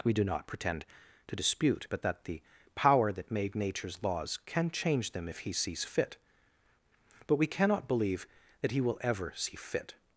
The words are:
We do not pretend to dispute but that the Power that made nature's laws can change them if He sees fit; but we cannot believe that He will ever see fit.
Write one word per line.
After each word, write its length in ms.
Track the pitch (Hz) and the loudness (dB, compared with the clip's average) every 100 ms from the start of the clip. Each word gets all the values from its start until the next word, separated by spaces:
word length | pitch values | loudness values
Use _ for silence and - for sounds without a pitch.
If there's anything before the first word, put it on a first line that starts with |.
We 100 | 120 | 4
do 100 | 107 | 2
not 260 | 98 80 - | 2 0 -4
pretend 380 | - 92 80 - - - - - | -4 -2 -4 -8 -20 -20 -20 -10
to 80 | 98 | -2
dispute 520 | - - 151 95 - | -2 2 2 0 -4
but 120 | 101 | -4
that 220 | 98 - | -4 -4
the 180 | - 82 _ - - | -8 -10 _ -20 -14
Power 380 | - 139 139 107 | 4 6 6 4
that 200 | 92 - | 0 -4
made 240 | 110 101 107 | -2 0 0
nature's 420 | 101 - 92 - | -2 -2 -8 -4
laws 340 | 101 85 76 - - | -2 -2 -4 -8 -4
can 240 | 170 170 | -2 -2
change 400 | - 170 139 107 | -2 0 0 0
them 160 | 92 85 | -4 -6
if 120 | - | -6
He 120 | - | -6
sees 320 | 90 - 82 | -4 -4 -4
fit; 320 | - - 131 - _ _ _ _ _ _ _ _ _ - - | -2 -2 -2 -6 _ _ _ _ _ _ _ _ _ -20 0
but 100 | 147 | 2
we 120 | 156 | 2
cannot 400 | - 196 208 - | 2 2 2 0
believe 400 | 123 104 92 - - - _ | 2 2 0 -4 -20 -20 _
that 100 | 120 | -2
He 80 | 131 | 2
will 180 | 120 110 | 0 0
ever 320 | 123 104 87 - | -2 -2 -4 -6
see 200 | - - | -8 -8
fit. 400 | - - - - _ | -6 -6 -6 -20 _